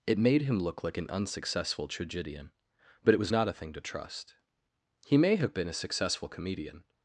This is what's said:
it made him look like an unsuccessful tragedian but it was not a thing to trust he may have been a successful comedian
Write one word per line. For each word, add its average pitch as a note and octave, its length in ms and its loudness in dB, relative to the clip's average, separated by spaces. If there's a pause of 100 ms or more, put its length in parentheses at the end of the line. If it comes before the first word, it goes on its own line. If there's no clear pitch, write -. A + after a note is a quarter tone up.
it A2+ 100 4
made B2+ 260 6
him C3 160 2
look E2+ 240 -2
like E2 140 -2
an E2+ 120 -4
unsuccessful - 760 -4
tragedian D#2+ 640 -8 (520)
but A2+ 100 10
it G2+ 60 6
was G2 160 0
not A2+ 180 4
a F2+ 60 -2
thing D#2+ 200 -12
to D2+ 60 -10
trust - 560 -12 (720)
he C#3+ 120 4
may F#3 180 6
have C#3+ 180 0
been E2+ 140 -2
a D#2+ 60 -6
successful - 540 -4
comedian E2 560 -8 (200)